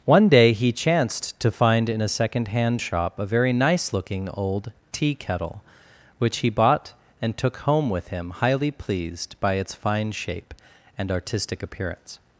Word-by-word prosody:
One 210 +1 +8
day 115 -6 +9
he 120 +3 +1
chanced 130 +2 0
to 115 - +3
find 115 +1 +3
in 110 -1 -2
a 105 - +1
second 115 +1 -1
hand 120 +1 0
shop 85 0 -3
a 100 - -4
very 120 +5 +2
nice 135 - +2
looking 95 0 -4
old 100 +2 -4 0.2
Tea 150 -2 0
kettle, 105 -3 -7 0.5
which 115 -1 0
he 120 - +1
bought 110 - +3 0.3
and 115 0 -2
took 130 +1 -1
home 145 -1 +1
with 90 -5 -4
him, 90 -1 -8
highly 135 +9 +1
pleased 85 -9 -7
by 100 -1 +1
its 95 0 -3
fine 105 +1 -2
shape - - -8 0.4
and 95 -1 -5
artistic 90 -2 -4
appearance. - - -9
115 Hz, 170 wpm, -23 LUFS, 95-125 Hz, 0.5 s, day